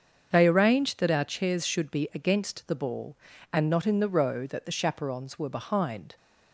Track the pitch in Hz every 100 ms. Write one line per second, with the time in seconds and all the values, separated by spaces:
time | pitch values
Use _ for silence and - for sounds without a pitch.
0 | _ _ _ 175 175 175 214 254 277 -
1 | 175 151 147 - 185 180 - - 151 147
2 | 151 160 180 208 196 - - 143 139 117
3 | 117 - - - - 160 156 165 190 202
4 | 208 180 131 120 135 - - - 170 -
5 | 143 127 131 - 143 120 - 208 156 107
6 | 78 - _ _ _